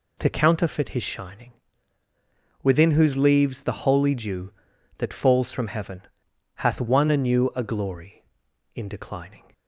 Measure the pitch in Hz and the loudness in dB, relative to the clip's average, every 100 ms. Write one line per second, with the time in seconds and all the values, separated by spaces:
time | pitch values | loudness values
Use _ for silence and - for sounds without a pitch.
0 | _ _ 139 - 156 170 165 - 135 123 | _ _ -2 2 2 2 0 -2 -4 -4
1 | - - 92 104 120 _ _ _ _ _ | -6 -10 -12 -14 -20 _ _ _ _ _
2 | _ _ _ _ _ _ 135 131 165 151 | _ _ _ _ _ _ 0 4 4 4
3 | 156 135 143 143 143 131 - 110 - 139 | 2 4 4 4 2 -2 -6 -2 2 2
4 | 143 131 107 92 92 _ _ _ _ - | 2 -2 -4 -6 -10 _ _ _ _ -8
5 | 113 - 131 127 123 - 110 113 101 90 | -8 0 2 2 0 -4 -6 -6 -8 -12
6 | - _ _ _ _ - 123 - 113 131 | -16 _ _ _ _ -2 -2 -2 0 2
7 | 151 147 127 123 127 - 113 107 98 87 | 4 2 2 2 0 -2 -4 -4 -4 -8
8 | 92 _ _ _ _ _ _ - 101 98 | -14 _ _ _ _ _ _ -12 -10 -10
9 | - 92 92 107 _ _ | -10 -12 -12 -20 _ _